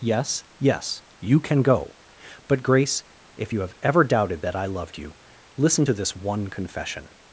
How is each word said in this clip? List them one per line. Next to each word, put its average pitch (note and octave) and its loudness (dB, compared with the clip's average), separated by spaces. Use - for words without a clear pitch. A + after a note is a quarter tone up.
Yes, A2+ -2
yes, - 0
you C#3+ 4
can D3+ 2
go; A#2+ 2
but, C3 2
Grace, C3+ 2
if - -6
you A2 -2
have F#2 -6
ever D3 4
doubted G#2+ 0
that F2+ -4
I F#2+ -4
loved F#2 -8
you, D2+ -12
listen D3+ 2
to C3 2
this G2 -4
one G2+ -4
confession. E2 -10